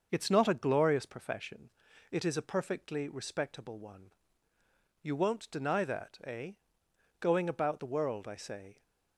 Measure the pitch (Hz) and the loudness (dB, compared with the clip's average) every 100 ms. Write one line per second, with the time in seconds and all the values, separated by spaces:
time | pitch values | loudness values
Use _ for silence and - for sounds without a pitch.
0 | _ 170 - 196 220 156 135 135 160 143 | _ -4 6 6 6 2 4 6 6 4
1 | - - - 107 - - - _ _ - | 0 -12 -8 -8 -8 -16 -20 _ _ -20
2 | _ 165 175 151 - 190 - 185 - 151 | _ -2 0 -2 -2 -4 -2 -6 -4 -6
3 | 143 139 - - 143 - 123 110 104 95 | -6 -8 -6 -4 -4 -6 -12 -12 -14 -16
4 | 95 _ _ _ _ _ _ _ _ _ | -20 _ _ _ _ _ _ _ _ _
5 | 151 143 196 233 - 156 139 185 160 104 | -6 0 0 0 -6 -4 0 0 0 -4
6 | - - - 117 156 202 _ _ _ _ | -6 -14 -10 -8 -10 -14 _ _ _ _
7 | _ _ 175 175 175 151 147 151 135 143 | _ _ 4 4 2 0 0 0 -2 0
8 | 147 107 101 104 - 101 98 101 _ _ | 0 -2 -8 -12 -10 -12 -12 -20 _ _
9 | _ | _